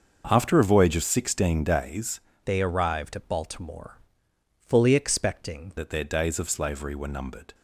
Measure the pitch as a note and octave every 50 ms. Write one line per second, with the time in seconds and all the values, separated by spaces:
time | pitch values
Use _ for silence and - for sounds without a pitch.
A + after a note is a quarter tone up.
0 | _ _ _ _ - - G#2 A2+ - - F3 E3 A2+ F#2+ G#2 G#2 F#2 F2 D2+ E2+
1 | - - - - - - - - G2+ F2 E2 D#2+ D2 E2+ E2+ C#2+ C2 C2 D#2 G2+
2 | A2+ - - - _ _ _ _ _ - G2 F#2+ F#2+ F#2 F2 F#2 F2 E2+ D#2+ D#2
3 | D2+ - - F2 _ _ F#2 D#2+ D#2+ - - - F2 D2+ - - - - - _
4 | _ _ _ _ _ _ _ _ _ _ _ _ _ _ - A#2 A#2+ B2 C3+ C#3+
5 | - - - - - G2+ - _ - - E2 C#2+ F#2+ G2 - D#2+ D#2 _ - D#2
6 | D2+ D2+ E2 D#2+ D#2+ E2 D#2+ - E2+ - - - D#2 D2 D2 C#2 D2 C#2+ C#2+ C#2+
7 | C#2+ C#2+ C#2+ C2+ C2+ C2 B1 - - - - _